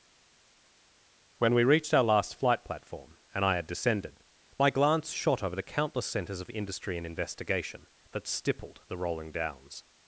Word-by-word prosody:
When 120 0 +4
we 120 - +6
reached 150 +5 +5
our - - +8
last 110 -3 +3
flight - - +2
platform, - - -11
and 95 - 0
I 95 -1 +5
had 85 -3 -3
descended, 105 +3 -1 0.4
my 140 +1 +6
glance 155 +3 +3
shot 135 - +1
over 95 -3 -3
the 95 - -3
countless 130 +2 -2
centres 95 -1 -4
of 90 - -10
industry 100 -4 -5
and 85 0 -6
investigation 85 0 -4 0.2
that - - -7
stippled - - -3
the - - -6
rolling 85 -3 -4
downs. 75 -3 -6
100 Hz, 160 wpm, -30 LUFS, 85-125 Hz, 0.4 s, our